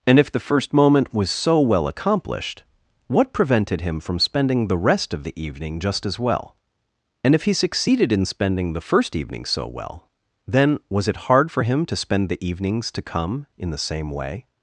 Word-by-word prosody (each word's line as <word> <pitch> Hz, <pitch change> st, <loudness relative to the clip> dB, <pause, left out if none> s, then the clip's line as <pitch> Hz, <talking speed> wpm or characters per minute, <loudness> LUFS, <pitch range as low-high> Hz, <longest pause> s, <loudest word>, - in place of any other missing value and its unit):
And 130 Hz, +3 st, +9 dB
if 145 Hz, -, +4 dB
the -, -, -1 dB
first 145 Hz, -1 st, -1 dB
moment 145 Hz, -3 st, +5 dB
was 100 Hz, -5 st, 0 dB
so 165 Hz, -, +3 dB
well 110 Hz, -, +3 dB
accomplished, 195 Hz, -, -3 dB, 0.4 s
what 260 Hz, 0 st, +2 dB
prevented 105 Hz, -, +1 dB
him 85 Hz, -3 st, -4 dB
from 85 Hz, +2 st, -5 dB
spending 130 Hz, 0 st, +2 dB
the 95 Hz, -2 st, 0 dB
rest 85 Hz, -, +1 dB
of 70 Hz, -, -6 dB
the -, -, -8 dB
evening 80 Hz, +2 st, -8 dB
just 100 Hz, +3 st, -2 dB
as 105 Hz, -, -3 dB
well? 120 Hz, -1 st, -2 dB, 0.7 s
And 135 Hz, +5 st, +6 dB
if 160 Hz, -, -1 dB
he 205 Hz, -, +2 dB
succeeded 195 Hz, -, +2 dB
in 95 Hz, -3 st, +2 dB
spending 95 Hz, -3 st, -2 dB
the 85 Hz, -, -6 dB
first -, -, +1 dB
evening -, -, -7 dB
so -, -, -2 dB
well, -, -, -12 dB, 0.4 s
then 140 Hz, +3 st, +3 dB
was 100 Hz, +1 st, -1 dB
it 95 Hz, -2 st, -4 dB
hard 135 Hz, +5 st, +5 dB
for 130 Hz, -, 0 dB
him 130 Hz, +7 st, +1 dB
to -, -, -5 dB
spend 100 Hz, -2 st, -1 dB
the 90 Hz, -, -5 dB
evenings 95 Hz, +6 st, -3 dB
to -, -, -6 dB
come 105 Hz, -, -5 dB
in 90 Hz, -2 st, -6 dB
the 75 Hz, -, -7 dB
same 80 Hz, -1 st, -4 dB
way? 70 Hz, -1 st, -8 dB
105 Hz, 200 wpm, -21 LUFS, 85-140 Hz, 0.7 s, And